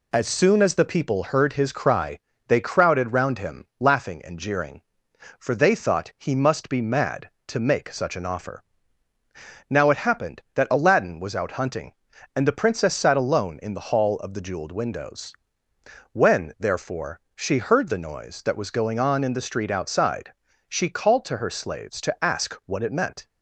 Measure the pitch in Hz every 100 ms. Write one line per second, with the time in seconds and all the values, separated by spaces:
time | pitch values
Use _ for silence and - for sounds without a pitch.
0 | _ 120 113 - 185 208 196 - 160 175
1 | 143 98 90 135 143 139 139 - 139 107
2 | 73 73 _ _ - 117 - - 175 139
3 | 120 123 135 110 92 67 - _ 127 135
4 | - 82 - 87 95 98 76 71 _ _
5 | _ _ - - - 113 160 226 - 85
6 | - _ - 131 143 156 - 127 110 131
7 | 98 60 - _ - 127 120 131 - -
8 | - 92 90 90 - - _ _ _ _
9 | _ _ _ - - - _ 139 147 143
10 | 240 233 87 64 _ - 135 139 170 190
11 | 90 82 95 95 87 - 131 92 67 _
12 | _ - - 135 139 - 220 226 190 -
13 | 165 139 127 151 95 78 104 95 - 117
14 | 104 104 98 101 95 90 76 90 117 92
15 | 69 - - _ _ _ _ _ - -
16 | _ 110 175 151 80 - 110 90 - 85
17 | 71 85 _ - - 135 - 247 202 98
18 | 80 69 58 - - 104 101 117 113 113
19 | 135 139 135 123 - 123 104 98 85 -
20 | 135 52 - _ _ _ _ - 175 -
21 | 208 247 - 127 107 - - 71 53 -
22 | - - 170 80 - - - 95 110 143
23 | 180 - _ _